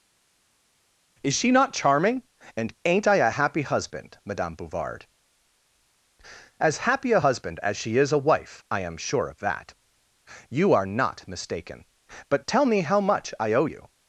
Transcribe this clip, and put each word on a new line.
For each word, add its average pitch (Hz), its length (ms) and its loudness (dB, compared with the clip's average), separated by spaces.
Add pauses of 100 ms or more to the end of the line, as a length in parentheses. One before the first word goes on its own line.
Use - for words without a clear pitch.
(1200)
"Is 139 100 0
she - 160 0
not 262 240 4
charming? 175 480 2 (340)
and 113 200 -4 (100)
ain't 190 220 2
I 202 80 6
a 120 160 4
happy 143 340 0
husband, - 640 -6
Madame 90 320 -6
Bouvard?" 78 500 -8 (1500)
"As 160 320 0
happy 262 220 0
a 190 80 6
husband 127 440 0
as 104 140 -2
she 117 220 -2
is 143 160 2
a 143 100 0
wife, - 480 0
I 104 80 -2
am 85 160 -6
sure 92 320 -4
of 71 120 -16
that." 78 340 -6 (760)
"You 165 220 2
are 98 140 4
not 104 420 -4
mistaken. 85 560 -10 (460)
But 139 180 -2
tell 277 180 2
me 214 140 2
how 185 220 0
much - 400 -2
I 110 100 0
owe 139 140 2
you." - 260 -8 (180)